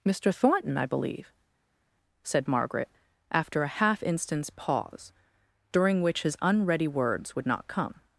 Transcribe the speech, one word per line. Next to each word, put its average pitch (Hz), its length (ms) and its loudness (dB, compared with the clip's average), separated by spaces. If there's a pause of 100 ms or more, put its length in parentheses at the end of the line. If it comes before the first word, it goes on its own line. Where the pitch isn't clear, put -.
"Mister 196 280 2
Thornton, 262 480 2
I 131 80 -2
believe!" - 440 -4 (920)
said 135 240 -2
Margaret, 123 420 0 (440)
after 156 320 0
a 147 100 -6
half 214 300 0
instant's 160 460 -2
pause, - 640 -4 (600)
during 185 320 4
which 170 180 0
his 151 180 -2
unready 175 460 2
words 131 500 -2
would 131 120 -4
not 123 200 -2
come. - 320 -4 (200)